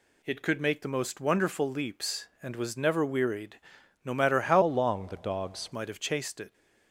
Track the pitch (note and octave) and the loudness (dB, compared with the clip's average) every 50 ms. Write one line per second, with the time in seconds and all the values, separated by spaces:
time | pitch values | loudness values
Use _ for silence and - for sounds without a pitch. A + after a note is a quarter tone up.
0 | _ _ _ _ _ - C3 B2 - - D#3+ C#3 D3 D3 D3+ D3 - C#3+ C3+ C3 | _ _ _ _ _ -6 -6 -2 0 -2 0 2 2 0 0 0 -4 -4 -2 -2
1 | B2+ A#2+ - - C3+ C#3+ E3+ F#3+ F#3+ E3+ - - D3 C3+ C3 D3 C#3+ A#2 - _ | -2 -2 -6 -4 0 2 2 4 2 0 0 -2 -2 -2 0 -4 -4 -6 -6 _
2 | - - - - - _ _ _ - C3 A#2+ A#2 A#2+ A#2 A2+ C3 C#3 D#3 D#3+ E3 | -6 -6 -6 -6 -10 _ _ _ -12 -10 -4 -4 -4 -4 -4 0 0 2 2 2
3 | D3+ C#3 C3+ C3 C3 A#2+ G#2+ G#2 G#2+ G#2 - - _ - - - - _ _ _ | 0 2 2 2 2 2 0 -4 -8 -12 -16 -20 _ -20 -20 -20 -20 _ _ _
4 | _ B2+ B2+ C3+ C3+ C3+ C3+ C3 A#2+ - E3 F#3 F#3+ E3 C#3 B2 B2+ A#2+ G#2+ F#2+ | _ -6 0 2 4 4 4 4 4 6 6 6 6 6 4 2 2 2 2 0
5 | G2 F#2 G2 F#2 - G#2 F#2+ F#2+ F#2+ F#2 F#2+ - - - - A2+ A2 G#2 G2+ - | -4 -8 -12 -8 -4 -4 -2 -2 -4 -6 -8 -10 -12 -10 -8 -8 -8 -8 -8 -8
6 | - - D3+ D3 C3+ - - - G#2 - _ _ _ _ _ _ _ _ | -4 -4 -4 -4 -4 -8 -10 -12 -14 -16 _ _ _ _ _ _ _ _